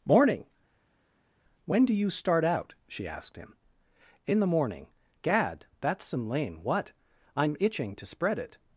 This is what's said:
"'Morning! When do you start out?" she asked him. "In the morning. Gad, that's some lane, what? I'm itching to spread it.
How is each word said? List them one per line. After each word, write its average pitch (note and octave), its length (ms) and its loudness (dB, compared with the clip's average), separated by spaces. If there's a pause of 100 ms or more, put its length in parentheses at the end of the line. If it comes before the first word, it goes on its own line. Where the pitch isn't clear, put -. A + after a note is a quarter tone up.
"'Morning! A3+ 400 4 (1200)
When A3 200 4
do A#3+ 80 2
you G3+ 180 0
start E3 320 0
out?" E3 320 -2 (120)
she G2 200 -10
asked D#2 300 -10
him. - 180 -16 (720)
"In G#3+ 140 2
the G3 60 2
morning. B2+ 420 0 (340)
Gad, D#3 420 0 (160)
that's - 240 -2
some A#2 240 -4
lane, A2 340 -4
what? D3 300 -4 (440)
I'm D3+ 240 2
itching C#3 340 -2
to - 100 -14
spread - 340 -4
it. - 180 -10 (200)